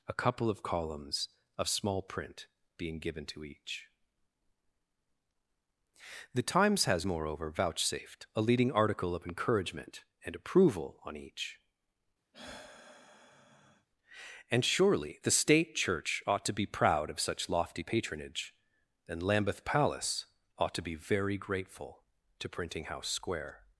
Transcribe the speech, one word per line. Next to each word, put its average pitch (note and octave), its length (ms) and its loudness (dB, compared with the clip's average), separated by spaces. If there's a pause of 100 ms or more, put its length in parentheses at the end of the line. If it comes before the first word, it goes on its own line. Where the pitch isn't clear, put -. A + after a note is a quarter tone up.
a - 60 -8
couple A#2+ 360 0
of G2+ 140 -4
columns D#2 640 -4 (300)
of F2+ 120 -2
small G2 320 -2
print - 460 -10 (300)
being D#2+ 220 -6
given D2+ 280 -6
to D2+ 160 -12
each. - 440 -12 (2500)
The B2 80 2
Times G3 440 4
has F2+ 200 2
moreover D#2 480 -2
vouchsafed - 800 -2
a A2 80 0
leading B2 300 4
article G#2 420 2
of E2+ 120 -6
encouragement F2+ 800 -4 (200)
and E2+ 100 -10
approval G2 680 4
on D2+ 120 -10
each; - 440 -12 (3000)
and B2 120 6
surely B2 600 2
the A2 80 4
State - 440 4
Church - 520 -2
ought G2+ 180 2
to G#2+ 80 -2
be G2+ 140 0
proud D#2 420 2
of D#2 100 -8
such - 300 -4
lofty F2 340 0
patronage, D#2 720 -6 (540)
and F2 160 -6
Lambeth G2+ 400 2
Palace - 640 0 (320)
ought F2 160 0
to F#2 80 -4
be E2+ 120 -6
very G2 420 0
grateful F#2+ 680 -8 (380)
to - 80 -8
Printing E2 360 -6
House C#2+ 240 -8
Square. D#2 540 -6 (160)